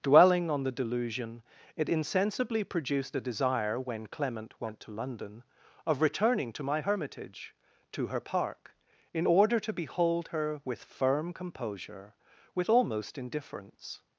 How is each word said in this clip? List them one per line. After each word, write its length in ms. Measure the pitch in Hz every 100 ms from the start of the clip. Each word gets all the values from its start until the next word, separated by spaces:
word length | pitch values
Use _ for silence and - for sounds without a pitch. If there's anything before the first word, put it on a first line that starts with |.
Dwelling 460 | 139 147 185 180 170
on 140 | 143
the 80 | 131
delusion, 720 | 123 117 120 120 117 113 117 _ - -
it 120 | - 147
insensibly 760 | 160 151 185 208 - 233 226
produced 540 | - 170 139 139 131 135
a 60 |
desire, 580 | 117 107 131 127 107 117
when 280 | 127 110 110
Clement 460 | - 139 117 110 -
went 200 | 117 107
to 100 | -
London, 520 | 107 131 117 101 107 - _ - - -
of 160 | 135
returning 520 | 147 - 220 240 123
to 100 | -
my 180 | 139 151
hermitage, 760 | 170 202 147 - 110 - - _ _ _ _
to 140 | - 113
her 140 | 123
park, 540 | - 185 123 - - _ _ _ _
in 120 | 165
order 360 | 180 175 208 233
to 120 | -
behold 580 | 175 147 - 170 170 165
her 300 | 160 151 151
with 200 | 131 113 -
firm 420 | - 131 143 170
composure, 840 | 170 180 175 117 101 - 98 101 _ _ - _
with 160 | - 180
almost 480 | 233 185 107 104 -
indifference. 840 | 123 151 - 110 98 _ - - _